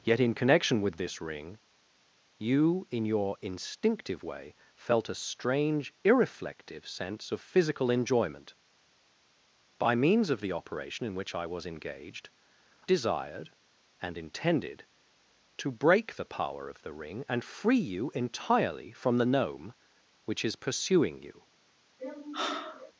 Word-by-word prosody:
Yet, 115 +1 +4
in 120 -3 +4
connection 130 -1 +5
with 100 -5 -1
this 90 -2 -5
ring, 80 +5 -9 0.8
you 155 - +3
in 115 -3 -2
your 105 -2 0
instinctive 95 - -3
way - - -10 0.2
felt - - 0
a - - -3
strange 145 +2 -1
irreflective - - +2
sense 105 +4 -7
of - - -3
physical 155 -8 +2
enjoyment. 115 - +1 1.2
By 120 - +4
means 190 - +5
of 130 -7 +1
the 100 -3 -3
operation 85 +8 -7
in 100 -4 -6
which 95 - -6
I 85 - -4
was 90 +1 -7
engaged, 80 -3 -11 0.5
desired 185 -4 0 0.5
and 90 -1 -7
intended 130 - -2 0.7
to 145 - -3
break 170 - +4
the - - -7
power 70 0 -6
of - - -18
the - - -11
ring, 120 +8 -10
and 120 -1 -1
free 235 - +2
you 95 - -3
entirely 125 -2 0
from 125 -1 +1
the 120 - +4
gnome 135 +2 0 0.5
which - - -2
is - - 0
pursuing - - +1
you. - - -19
120 Hz, 130 wpm, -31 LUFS, 95-145 Hz, 1.2 s, connection